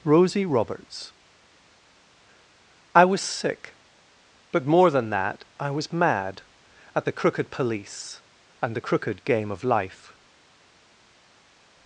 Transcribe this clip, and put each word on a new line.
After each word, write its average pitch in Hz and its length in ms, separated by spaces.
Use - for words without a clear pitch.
Rosie 180 440
Roberts - 640
I 175 100
was 185 160
sick, - 560
but 151 160
more 170 240
than 123 200
that, 101 340
I 143 100
was 143 220
mad 113 480
At 151 100
the - 80
crooked 151 380
police, - 680
and 117 140
the 117 60
crooked - 440
game 110 260
of 98 140
life. 110 540